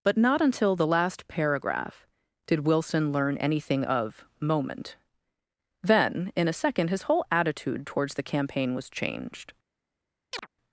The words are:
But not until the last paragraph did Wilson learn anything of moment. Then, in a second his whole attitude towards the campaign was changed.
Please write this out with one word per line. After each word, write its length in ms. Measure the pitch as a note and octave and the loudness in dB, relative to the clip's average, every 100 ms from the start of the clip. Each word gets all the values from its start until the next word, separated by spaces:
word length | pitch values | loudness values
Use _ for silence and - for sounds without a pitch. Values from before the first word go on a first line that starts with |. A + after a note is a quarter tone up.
But 140 | G3+ G#3+ | 2 4
not 240 | A#3+ D4+ | 4 4
until 340 | D4+ - G#3 | 2 4 2
the 120 | F#3 D#3 | 2 2
last 400 | E3 E3+ - - | 4 2 -2 -8
paragraph 800 | - D3+ C#3 - B1+ - - _ _ _ _ - | -2 0 0 0 -2 -4 -12 _ _ _ _ -2
did 180 | D#3+ | 0
Wilson 460 | D3 D#3+ - D#3+ D3+ | 2 2 2 0 2
learn 260 | C#3+ C#3 C#3 | 0 0 0
anything 460 | C#3+ D#3 - C3+ | 0 -2 0 -2
of 420 | C3 B2+ A2 - - _ | 0 0 -2 -8 -20 _
moment. 580 | D3+ D#3 C3 - - - _ _ _ _ _ _ _ _ | -2 0 -2 -8 -12 -16 _ _ _ _ _ _ _ _
Then, 480 | F3+ A3 B2 - F#3 | 4 4 4 0 -4
in 120 | - E3 | -2 -2
a 60 | |
second 360 | E3+ D4+ - E3+ | 0 -2 0 -2
his 140 | F#3 | -2
whole 220 | - D#4+ - | 0 0 2
attitude 540 | E3+ E3+ D3 C#3 B2 | 0 0 -2 -4 -6
towards 300 | C#3+ - C#3 | -4 -4 -2
the 80 | - | -4
campaign 500 | - D3 C#3 C#3 C3 | -4 -2 -2 -2 -2
was 160 | B2+ - | -4 -8
changed. 640 | - - A1+ B1+ - - _ _ _ _ _ _ _ _ A#4+ - _ _ | -6 -6 -6 -10 -12 -20 _ _ _ _ _ _ _ _ -14 -14 _ _